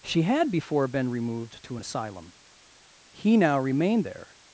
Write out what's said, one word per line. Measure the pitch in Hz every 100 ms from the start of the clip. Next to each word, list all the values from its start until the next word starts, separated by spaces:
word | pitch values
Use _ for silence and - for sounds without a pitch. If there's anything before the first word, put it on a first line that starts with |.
She | - 165
had | 165 285 330
before | 170 - 147 135
been | 135 127
removed | 120 117 117 113 -
to | -
an | 117
asylum: | 104 131 110 92 82 - - - - - - - -
he | - 208 226
now | 165 139
remained | 131 135 175 226
there. | 127 90 - - -